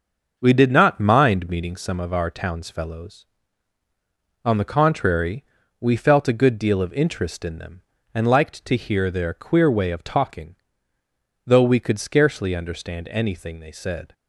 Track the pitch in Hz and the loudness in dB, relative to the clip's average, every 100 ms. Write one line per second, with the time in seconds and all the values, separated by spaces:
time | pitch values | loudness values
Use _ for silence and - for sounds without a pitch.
0 | _ _ _ _ 123 127 135 131 190 - | _ _ _ _ 4 6 6 6 2 2
1 | 104 120 143 95 87 85 87 90 - 90 | 2 4 4 2 -2 -6 -6 -8 -6 -6
2 | 87 87 85 - 95 85 82 - 82 82 | -4 -4 -4 -4 -6 -6 -10 -10 -10 -10
3 | 87 - _ _ _ _ _ _ _ _ | -16 -20 _ _ _ _ _ _ _ _
4 | _ _ _ _ 120 107 101 147 156 156 | _ _ _ _ -2 0 0 0 0 2
5 | 95 85 85 120 _ _ _ _ 120 117 | 0 0 -2 -6 _ _ _ _ -2 0
6 | - 143 - 113 131 110 107 98 90 135 | 4 4 2 2 2 2 0 0 0 -2
7 | 165 - 87 - 87 82 82 92 _ _ | -2 -2 -8 -6 -10 -10 -16 -18 _ _
8 | _ 113 117 127 160 - - 131 - 101 | _ -2 2 2 2 -8 -4 -4 -2 -2
9 | 92 92 85 - - 170 160 107 90 85 | -2 -2 -6 -8 -2 2 2 2 -2 -4
10 | - 143 131 - 80 - _ _ _ _ | -4 -4 -4 -8 -18 -20 _ _ _ _
11 | _ _ _ _ - 123 123 123 - 107 | _ _ _ _ 2 4 6 2 0 -4
12 | - 147 151 - 95 87 85 82 - 85 | 0 2 2 0 -6 -4 -6 -10 -10 -10
13 | 82 107 113 98 85 82 78 - 95 85 | -8 -4 -4 -6 -12 -14 -18 -10 -8 -8
14 | 80 _ | -12 _